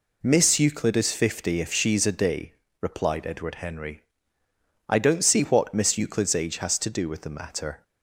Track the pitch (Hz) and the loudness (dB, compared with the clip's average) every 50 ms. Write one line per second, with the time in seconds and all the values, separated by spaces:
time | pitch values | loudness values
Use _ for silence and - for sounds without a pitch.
0 | _ _ _ _ - 123 143 170 165 - - - 147 147 147 - - 117 104 113 | _ _ _ _ 2 4 4 6 6 4 4 4 2 2 2 2 0 2 2 2
1 | 110 - - - 117 110 - - - 90 85 85 82 - - - - 113 107 104 | 0 0 0 2 0 0 0 -2 -2 -2 0 0 -2 -2 -2 0 2 2 2 2
2 | - 107 90 - 101 90 76 67 - - _ _ _ _ _ _ - 87 - - | 2 0 0 0 0 0 0 -2 -8 -12 _ _ _ _ _ _ -6 -6 -4 -2
3 | 90 82 78 80 80 82 82 - - 82 78 - - 87 82 78 78 76 76 - | -2 -2 -2 -2 -6 -8 -8 -6 -8 -8 -8 -8 -10 -10 -8 -8 -10 -10 -12 -12
4 | _ _ _ _ _ _ _ _ _ _ _ _ _ _ _ _ _ - - 113 | _ _ _ _ _ _ _ _ _ _ _ _ _ _ _ _ _ 0 0 4
5 | 104 139 165 175 - - - - 143 - 127 113 - - - 104 104 - - - | 4 4 2 4 2 2 2 2 2 4 4 2 2 2 -2 0 0 0 0 0
6 | 107 - - - 101 - - 85 82 82 - - 101 92 - - - 110 107 101 | -4 -2 -2 -2 0 0 0 0 0 -2 -4 -6 -4 -2 -2 -2 -2 -4 -2 -2
7 | 90 78 78 - - 78 73 73 82 82 - - 80 76 73 - _ _ _ _ | -4 -4 -6 -8 -10 -10 -10 -10 -12 -12 -10 -8 -8 -8 -10 -10 _ _ _ _